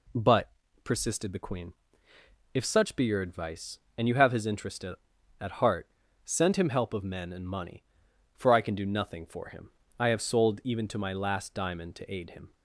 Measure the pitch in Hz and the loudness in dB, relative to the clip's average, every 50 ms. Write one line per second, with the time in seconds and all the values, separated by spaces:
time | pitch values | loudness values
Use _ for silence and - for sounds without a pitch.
0 | _ - - 123 107 127 117 98 87 _ _ _ _ _ _ _ _ - 120 - | _ -4 -4 2 6 6 6 6 4 _ _ _ _ _ _ _ _ -4 -2 0
1 | - 120 107 - - 101 92 98 - - 104 87 87 90 - _ _ _ _ _ | 0 -4 -4 -4 -6 -8 -8 -8 -8 -8 -8 -8 -8 -12 -14 _ _ _ _ _
2 | _ _ - - - _ - _ _ _ _ 131 - - - 214 214 - - - | _ _ -20 -20 -20 _ -20 _ _ _ _ -4 -2 2 2 2 2 2 0 0
3 | 131 113 104 98 95 90 - - 85 82 80 - - - - _ _ _ _ - | 0 2 2 0 -2 -4 -6 -8 -8 -8 -8 -10 -12 -16 -16 _ _ _ _ 0
4 | 117 120 120 135 139 123 127 117 104 110 104 101 - 101 - - - 92 87 _ | 0 2 6 6 6 6 6 0 0 -2 -4 -4 -6 -10 -10 -8 -10 -10 -10 _
5 | _ _ _ _ _ _ _ _ - 95 - - 131 117 92 85 - _ _ _ | _ _ _ _ _ _ _ _ -10 -10 -2 2 2 2 2 2 -6 _ _ _
6 | _ _ _ _ _ - - - 165 185 202 196 185 156 120 131 117 - - 104 | _ _ _ _ _ -6 0 2 4 4 4 4 2 2 2 0 0 0 -4 -6
7 | 98 95 92 92 87 87 90 92 92 92 92 95 87 - - - _ _ _ _ | -4 -4 -6 -6 -8 -8 -10 -8 -8 -6 -6 -6 -6 -8 -12 -18 _ _ _ _
8 | _ _ _ _ _ _ _ - - 127 117 117 107 - 104 95 101 98 101 104 | _ _ _ _ _ _ _ 2 4 6 6 6 4 0 -4 -2 -2 -2 -2 -2
9 | 98 - - 82 82 - - 87 - - - 87 - - _ _ _ _ _ - | -2 -4 -6 -14 -12 -12 -12 -12 -12 -12 -14 -16 -18 -20 _ _ _ _ _ 0
10 | 120 120 113 107 - - - 117 113 110 104 104 _ 127 117 113 110 104 - 107 | 2 2 2 2 0 2 4 6 6 4 4 0 _ -2 -2 -2 -2 -4 -4 -4
11 | 101 95 95 95 98 98 98 95 - - _ 104 95 90 87 85 85 87 85 - | -4 -2 -4 -2 -2 -2 -2 -2 -4 -8 _ -4 -4 -4 -4 -6 -10 -12 -12 -12
12 | - - 98 92 87 - - - 92 - _ _ | -10 -8 -8 -8 -8 -10 -14 -18 -20 -20 _ _